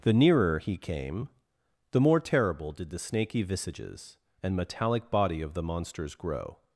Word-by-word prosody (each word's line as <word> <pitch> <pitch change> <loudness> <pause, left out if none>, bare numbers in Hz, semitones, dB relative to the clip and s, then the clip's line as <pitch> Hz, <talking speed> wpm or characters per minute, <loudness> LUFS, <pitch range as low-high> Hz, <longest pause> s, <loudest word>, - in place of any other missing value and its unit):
The 115 - +4
nearer 130 - +7
he 95 +3 -4
came, 70 -8 -6 0.6
the 130 - +4
more 155 +3 +7
terrible 85 - +1
did 80 +2 -10
the 90 - -8
snaky 110 +3 -1
visages 95 -1 -7 0.3
and 95 +1 -1
metallic 115 +6 -1
body 95 -7 +2
of 80 -1 -8
the 85 - -3
monsters 85 -2 -6
grow. - - -7
95 Hz, 160 wpm, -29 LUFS, 85-115 Hz, 0.6 s, nearer